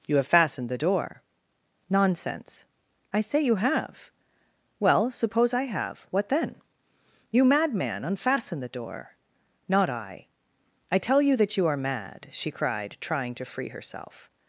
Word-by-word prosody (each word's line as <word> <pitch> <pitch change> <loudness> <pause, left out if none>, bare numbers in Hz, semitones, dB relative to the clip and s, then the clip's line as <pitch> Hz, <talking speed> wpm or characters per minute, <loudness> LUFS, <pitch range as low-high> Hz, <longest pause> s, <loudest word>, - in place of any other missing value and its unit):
"You 150 - 0
have 140 -2 +3
fastened 145 -8 +4
the 125 - -3
door." 175 +6 -1 0.7
"Nonsense." 195 -3 0 0.5
"I 210 - +1
say 255 +8 +1
you 240 -6 +3
have!" 230 +7 -2 0.7
"Well, 235 - +4
suppose 235 0 +2
I 250 +2 +1
have. 235 -8 -5
What 200 +2 -1
then?" 295 +5 -1 0.7
"You 250 +3 +5
madman! 280 - +2
Unfasten 195 - 0
the 125 - -7
door." 120 -2 -10 0.5
"Not 195 -1 +3
I." 110 -6 -9 0.6
"I 185 - +4
tell 265 +9 +4
you 280 -2 +4
that 210 -3 +1
you 185 - +3
are 150 -2 +2
mad," 135 -7 -6
she - - -3
cried, 105 -1 -4
trying 135 -7 -3
to 130 +1 -9
free - - -7
herself. - - -9
190 Hz, 150 wpm, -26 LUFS, -, 0.7 s, You